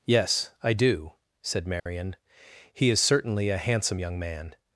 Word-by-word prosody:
"Yes, 120 -2 +3
I 115 - +3
do," 105 -10 +1 0.3
said 90 - -3
Marion. 90 +1 -6 0.6
"He 130 - +3
is 110 -5 +5
certainly 110 -8 +3
a 100 - 0
handsome 105 -3 0
young 90 0 -6
man." 80 -2 -9
95 Hz, 150 wpm, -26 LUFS, 85-115 Hz, 0.6 s, is